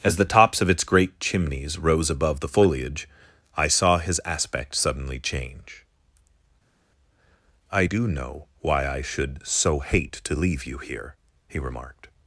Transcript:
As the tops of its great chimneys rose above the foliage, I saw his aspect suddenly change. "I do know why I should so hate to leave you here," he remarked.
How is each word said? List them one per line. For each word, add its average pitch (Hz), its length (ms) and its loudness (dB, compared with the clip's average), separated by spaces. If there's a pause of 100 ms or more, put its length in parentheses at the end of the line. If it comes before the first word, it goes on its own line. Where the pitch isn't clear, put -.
As 87 120 4
the 95 100 4
tops 110 360 6
of 92 80 4
its 90 140 2
great 92 360 4
chimneys 73 580 -4
rose 80 320 2
above 76 300 -2
the - 80 -6
foliage, 71 600 2 (480)
I 76 120 0
saw 87 320 4
his 82 260 -4
aspect 73 480 -6
suddenly 67 460 -4
change. - 640 -10 (1900)
"I 95 160 2
do 104 240 0
know 71 400 -6 (120)
why 71 280 0
I 67 140 -4
should 67 440 -6
so - 340 0
hate 71 340 0 (120)
to - 100 -2
leave 80 300 -2
you 65 140 -10
here," - 380 -12 (300)
he - 120 -10
remarked. 64 500 -10 (180)